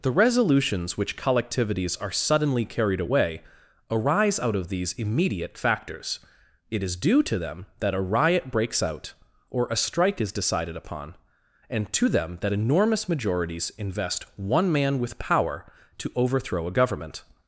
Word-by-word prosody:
The 130 - +1
resolutions 140 - +3
which 100 - -2
collectivities 120 - 0
are - - -5
suddenly 150 -6 +2
carried 100 -3 0
away 85 -2 +1 0.5
arise 155 - +3
out 115 -4 0
of 90 -3 -3
these 90 -2 -2
immediate 110 - -2
factors; - - -1 0.5
it 105 -3 -2
is 90 -1 -2
due 200 - +4
to - - -1
them 85 +2 -7
that 100 -3 0
a 95 - 0
riot 145 - +2
breaks 115 -2 +1
out - - -4 0.4
or 120 -1 0
a 115 - -2
strike 185 - +2
is 105 - -1
decided 85 -5 -1
upon, - - -11 0.5
and 105 -2 -3
to 250 - +4
them 90 - -1
that 100 0 0
enormous 185 - +2
majorities 90 - -1
invest 100 -3 -4
one 155 - +2
man 140 -3 +2
with 120 -1 -5
power - - 0 0.3
to - - -6
overthrow 125 -9 0
a 90 - -9
government. 125 0 0
115 Hz, 155 wpm, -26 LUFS, 95-140 Hz, 0.5 s, due